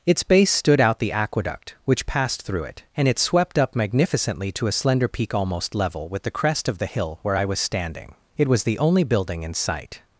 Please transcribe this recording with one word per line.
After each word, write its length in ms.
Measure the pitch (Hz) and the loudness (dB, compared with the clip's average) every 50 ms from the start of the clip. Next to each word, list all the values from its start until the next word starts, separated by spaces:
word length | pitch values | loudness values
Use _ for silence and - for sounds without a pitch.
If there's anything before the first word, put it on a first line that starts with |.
| _ | _
Its 200 | 175 175 - - | 2 2 2 4
base 260 | - 185 190 202 - | 4 6 6 6 4
stood 320 | - - - 151 147 135 | 2 2 4 4 6 6
out 160 | 123 110 110 | 6 4 4
the 140 | _ 120 98 | _ -2 -2
aqueduct, 640 | - 107 107 - - 113 92 - - - _ - - _ _ | -2 -2 -4 -2 -2 -4 -4 -4 -8 -8 _ -20 -20 _ _
which 220 | - 131 - - | 0 0 0 0
passed 340 | - - 143 131 123 - - | -4 -2 -2 -2 -2 -4 -8
through 220 | - - 95 85 73 | -6 -6 -4 -4 -4
it, 200 | - - - - _ _ | -6 -12 -16 -20 _ _
and 100 | - 139 | 0 2
it 120 | 135 120 - | 2 2 0
swept 400 | - - - 175 180 _ - 151 | 0 2 2 2 2 _ 2 0
up 160 | 135 - _ | 0 2 _
magnificently 760 | 120 110 95 110 127 160 - - - - - 90 71 95 98 | -2 -2 0 2 2 2 2 0 -2 -2 -2 -4 -4 -6 -6
to 140 | 92 - 117 | -4 -2 -2
a 60 | 107 | -2
slender 400 | - - - 135 131 127 123 113 | -2 0 0 2 2 2 0 -2
peak 240 | - - 113 - - | -2 -4 -4 -2 -2
almost 400 | 104 95 95 90 87 - - - | -2 -2 0 -2 -4 -4 -4 -2
level 340 | 107 95 87 - - 78 | -2 -2 -2 -2 -6 -8
with 140 | 85 95 98 | -6 -8 -6
the 80 | - 117 | -6 -6
crest 400 | - - - 151 156 - - - | -4 0 -2 0 0 0 -4 -4
of 80 | 104 | -4
the 80 | 85 101 | -4 -6
hill 340 | 90 - 123 90 80 80 - - | -4 -2 -4 -4 -4 -6 -6 -4
where 120 | 104 98 | -2 0
I 120 | 95 98 | 0 0
was 140 | 98 98 - | 0 -2 -4
standing. 540 | - - - 95 87 80 80 - - - - _ _ _ _ | -4 -4 -4 -4 -4 -6 -8 -10 -14 -18 -20 _ _ _ _
It 120 | - 147 135 | 0 2 2
was 160 | 127 110 - | 2 2 2
the 140 | 120 110 - | 0 0 2
only 260 | 151 160 180 190 165 | 2 2 4 2 2
building 380 | 113 120 101 92 87 87 82 | 2 2 0 0 -2 -4 -6
in 120 | 80 82 85 | -6 -6 -6
sight. 480 | - - - 82 73 - - - - _ _ _ | -4 -4 -4 -4 -6 -8 -14 -20 -20 _ _ _